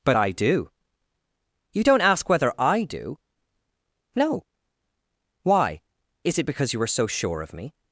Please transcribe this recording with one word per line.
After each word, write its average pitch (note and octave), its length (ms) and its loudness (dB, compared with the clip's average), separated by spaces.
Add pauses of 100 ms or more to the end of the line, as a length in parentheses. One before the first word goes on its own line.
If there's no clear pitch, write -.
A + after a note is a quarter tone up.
But B2 140 2
I G#2 180 2
do!" A2 380 0 (1000)
"You G#3+ 120 -2
don't C4 180 6
ask F#3 280 2
whether D3 280 2
I F3+ 260 0
do!" D2+ 340 -10 (1000)
"No." C4+ 300 -2 (960)
"Why? D#3+ 400 0 (420)
Is F3 140 -2
it D#3 80 -2
because C3+ 280 -2
you A2 80 -2
are A2+ 60 0
so A#2 180 0
sure E2+ 360 -4
of D#2 120 -12
me?" F#2+ 200 -12 (180)